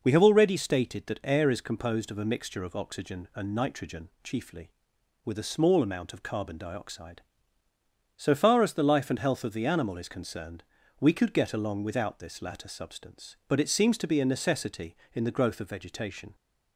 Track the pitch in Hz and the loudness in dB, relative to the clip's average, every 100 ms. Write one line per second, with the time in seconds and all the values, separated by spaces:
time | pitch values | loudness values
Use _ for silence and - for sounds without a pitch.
0 | 131 151 208 208 208 190 - 139 120 104 | 6 8 8 8 6 2 0 0 0 -6
1 | - 110 135 143 147 117 - 113 120 113 | -8 -6 0 2 4 0 -2 -4 0 -2
2 | 107 104 107 120 - 104 90 104 - - | -4 -4 -2 -4 -4 -8 -6 -8 -8 -10
3 | 92 92 90 - 101 107 139 - 82 82 | -10 -10 -10 -8 -6 -2 -4 -6 -12 -12
4 | 82 _ - 123 - 85 82 _ _ _ | -14 _ -8 -8 -8 -16 -18 _ _ _
5 | _ _ - 104 - - 160 185 107 90 | _ _ -8 -6 -6 2 4 6 2 -2
6 | 85 - - 113 92 82 87 90 - - | -8 -12 -6 -6 -6 -8 -10 -10 -12 -16
7 | 85 85 _ _ _ _ _ _ _ _ | -16 -20 _ _ _ _ _ _ _ _
8 | _ _ - 143 208 240 202 - 143 147 | _ _ 0 4 6 6 4 2 4 4
9 | 135 123 135 127 120 107 120 175 110 87 | 2 0 0 0 -4 -2 0 0 -2 -6
10 | 87 95 85 - 82 85 _ _ _ _ | -10 -12 -10 -10 -10 -14 _ _ _ _
11 | 143 165 135 - 120 110 107 101 104 123 | 2 4 2 2 0 -2 -2 -2 -2 -2
12 | 107 - 82 - 90 90 - - 85 - | -4 -6 -16 -10 -10 -10 -14 -14 -12 -14
13 | - - - - _ 139 147 - 220 220 | -18 -20 -20 -20 _ 0 0 2 2 2
14 | 165 151 131 131 - 151 107 - 85 _ | 0 2 2 0 0 -2 -4 -8 -12 _
15 | _ 127 117 113 120 - 101 95 92 - | _ -4 -2 2 0 0 -10 -10 -10 -8
16 | 107 - 104 - _ _ _ | -8 -8 -16 -20 _ _ _